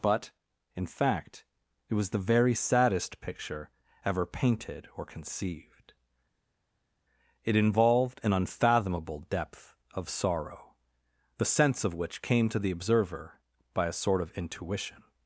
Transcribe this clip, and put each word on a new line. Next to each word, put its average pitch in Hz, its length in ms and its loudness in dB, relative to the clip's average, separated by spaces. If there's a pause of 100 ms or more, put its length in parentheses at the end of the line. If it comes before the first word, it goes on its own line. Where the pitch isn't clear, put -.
But, 107 300 0 (440)
in 92 120 -4
fact, - 580 -2 (440)
it - 40 -2
was 104 160 0
the - 80 -2
very 117 380 4
saddest 120 680 0
picture - 500 -10 (340)
ever 92 200 0
painted 107 680 -2
or - 100 -8
conceived; - 880 -10 (1500)
it 110 140 2
involved 113 640 4
an 101 120 4
unfathomable 92 840 2
depth - 540 -6 (200)
of 90 120 -6
sorrow, - 680 -6 (640)
the 117 100 0
sense 143 340 2
of 87 120 -2
which 82 260 -6
came 120 300 2
to 117 80 -2
the 98 120 0
observer 87 680 -2 (320)
by 87 140 0
a - 160 -6
sort 95 180 2
of 85 160 -6
intuition. 87 680 -8 (240)